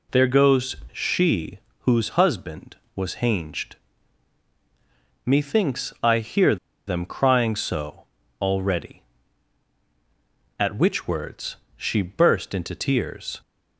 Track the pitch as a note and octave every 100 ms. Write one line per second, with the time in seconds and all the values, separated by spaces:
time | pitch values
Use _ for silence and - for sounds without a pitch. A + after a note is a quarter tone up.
0 | _ B2+ C3 C3+ C#3 C3+ B2+ - - -
1 | - - F3+ G2 D#2+ G2 _ _ - A#2
2 | A2 - F#3 G#2 E2+ D#2 - - _ -
3 | F#2 - A#2+ G2+ D#2 D2+ - - _ _
4 | _ _ _ _ _ _ _ _ _ _
5 | _ _ - C#3+ D3 A3 F3 - - -
6 | A#2 A#2 A2 - F3 G#2 _ _ - F2
7 | F2 - C3+ B2+ A#2 G#2+ - D#2+ D2 -
8 | _ _ _ _ G2 F#2+ F#2+ F2+ - -
9 | _ _ _ _ _ _ _ _ _ _
10 | _ _ _ _ _ - G2+ G#2 F3+ -
11 | - D#2+ D2+ - - - _ _ - G#2+
12 | F2+ - E3 G2+ - F#2+ - - - C3+
13 | D#2+ - - - _ _ _